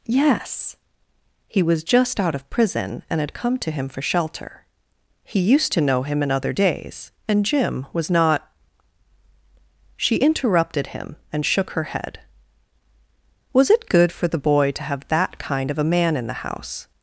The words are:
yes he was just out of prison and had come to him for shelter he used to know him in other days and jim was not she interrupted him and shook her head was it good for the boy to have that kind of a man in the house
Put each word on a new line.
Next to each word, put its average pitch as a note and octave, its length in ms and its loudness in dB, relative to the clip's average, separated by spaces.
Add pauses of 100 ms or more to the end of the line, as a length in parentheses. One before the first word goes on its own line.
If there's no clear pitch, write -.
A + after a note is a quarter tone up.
yes - 680 0 (720)
he - 140 0
was E3 220 2
just B3 360 2
out F3+ 140 0
of - 160 -8
prison A2+ 600 -2
and D#3+ 100 0
had D3+ 140 -4
come B3 240 -2
to E3 140 -4
him D3 180 -4
for - 120 -8
shelter - 640 -4 (600)
he - 160 -2
used A#3 340 4
to E3+ 80 2
know C3+ 220 2
him D3 200 -2
in C#3 80 0
other C3 220 -2
days - 600 -2 (160)
and G#3 180 2
jim C#3 460 0
was E3 180 -4
not E3 380 2 (1500)
she - 200 0
interrupted F#3+ 680 2
him - 280 -10 (180)
and D3+ 120 -2
shook - 260 -2
her D#3 140 -4
head - 340 -8 (1300)
was C4+ 200 4
it - 180 2
good F3 220 6
for - 160 -4
the E3 100 -2
boy C#3+ 340 2
to C#3+ 120 -10
have C#3 240 -6
that E3 320 -2
kind C3+ 320 -4
of D3 80 -4
a D3+ 40 0
man E3 320 2
in A#2+ 120 -4
the A#2 60 -6 (120)
house - 420 -10 (160)